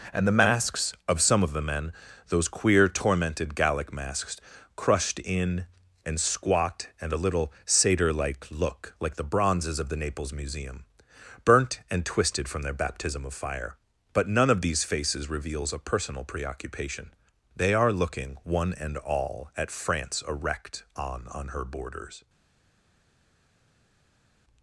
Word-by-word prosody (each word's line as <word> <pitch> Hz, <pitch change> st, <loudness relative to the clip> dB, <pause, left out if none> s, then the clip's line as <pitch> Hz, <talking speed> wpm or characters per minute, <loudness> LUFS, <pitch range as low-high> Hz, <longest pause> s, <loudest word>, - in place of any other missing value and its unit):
And 100 Hz, 0 st, +1 dB
the 100 Hz, -, +5 dB
masks 115 Hz, +1 st, +4 dB
of 85 Hz, -2 st, +2 dB
some 105 Hz, +2 st, +7 dB
of 80 Hz, -5 st, -1 dB
the 75 Hz, -, -2 dB
men 75 Hz, +2 st, -4 dB, 0.3 s
those 85 Hz, -1 st, +2 dB
queer 100 Hz, +2 st, +6 dB
tormented 85 Hz, -6 st, 0 dB
Gallic 75 Hz, -1 st, +1 dB
masks, 70 Hz, +1 st, -5 dB, 0.4 s
crushed -, -, +2 dB
in 90 Hz, -1 st, -2 dB, 0.4 s
and 80 Hz, -1 st, -4 dB
squat 85 Hz, -, +1 dB
and 80 Hz, -, -6 dB
a 75 Hz, -, 0 dB
little 85 Hz, -3 st, 0 dB
satyr 90 Hz, -4 st, +6 dB
like 70 Hz, -3 st, -4 dB
look -, -, -5 dB
like -, -, -4 dB
the -, -, -5 dB
bronzes 85 Hz, -2 st, +1 dB
of 75 Hz, -3 st, -5 dB
the 80 Hz, -, -3 dB
Naples 75 Hz, -2 st, -6 dB
Museum, 70 Hz, -3 st, -9 dB, 0.6 s
burnt 125 Hz, +2 st, +7 dB
and 90 Hz, -2 st, -2 dB
twisted -, -, +1 dB
from 80 Hz, -, -6 dB
their 70 Hz, 0 st, -4 dB
baptism 70 Hz, 0 st, -4 dB
of 70 Hz, -, -9 dB
fire. 75 Hz, -, -7 dB, 0.4 s
But -, -, +3 dB
none 125 Hz, +5 st, +5 dB
of 110 Hz, -8 st, +4 dB
these 80 Hz, -3 st, +2 dB
faces 70 Hz, -1 st, -1 dB
reveals 75 Hz, -1 st, -4 dB
a -, -, -7 dB
personal 65 Hz, -1 st, -3 dB
preoccupation: -, -, -8 dB, 0.4 s
they 95 Hz, +3 st, +3 dB
are 115 Hz, +2 st, +5 dB
looking, 75 Hz, -7 st, -3 dB
one 85 Hz, +1 st, -1 dB
and 75 Hz, -1 st, -7 dB
all, -, -, -4 dB
at -, -, -3 dB
France -, -, -2 dB
erect 75 Hz, -1 st, -5 dB
on 65 Hz, -2 st, -7 dB
on 70 Hz, +2 st, -10 dB
her 65 Hz, -1 st, -7 dB
borders. 65 Hz, -, -11 dB
80 Hz, 145 wpm, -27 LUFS, 70-90 Hz, 0.6 s, some